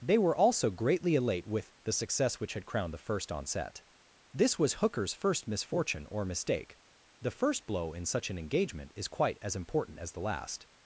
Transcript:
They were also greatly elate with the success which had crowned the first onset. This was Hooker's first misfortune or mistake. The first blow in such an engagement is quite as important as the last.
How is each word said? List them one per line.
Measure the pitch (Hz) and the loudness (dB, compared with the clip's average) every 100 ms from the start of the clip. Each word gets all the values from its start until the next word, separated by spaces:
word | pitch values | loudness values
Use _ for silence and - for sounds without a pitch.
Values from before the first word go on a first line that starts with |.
They | 120 220 | 4 4
were | 180 | 6
also | 151 214 240 120 | 6 4 6 0
greatly | 90 117 165 175 | 2 2 4 4
elate | 147 123 90 | 4 4 0
with | 104 107 - - | 0 -2 -2 -8
the | - | -2
success | - - - 127 - | -2 0 2 0 0
which | 104 | -6
had | 104 | -6
crowned | - 113 87 | -4 -2 -2
the | 80 | -6
first | - 104 - | -2 -2 -2
onset. | 78 69 92 60 - _ _ _ _ _ | -6 -2 -4 -4 -8 _ _ _ _ _
This | 135 254 - | 2 2 4
was | 143 | 2
Hooker's | - 214 - 95 | 4 0 0 -4
first | - 196 175 - | 0 0 0 -2
misfortune | 104 - 175 156 - 73 | -4 -2 -2 0 -4 -4
or | 104 | -2
mistake. | 95 90 - 92 - - _ _ _ _ | -2 -2 0 -2 -4 -18 _ _ _ _
The | 120 | -6
first | - 277 285 - | 0 0 0 -2
blow | 95 82 | -2 -2
in | 85 87 | -4 -2
such | 123 - | -2 -2
an | 92 | -6
engagement | 78 156 196 78 69 | -2 0 0 -4 -10
is | - 98 | -10 -10
quite | - 139 - | 0 0 0
as | 104 | -6
important | 98 87 156 - 78 | -6 -2 -2 -2 -8
as | 85 | -10
the | 85 | -4
last. | 101 76 - - - _ | -4 -4 -6 -12 -14 _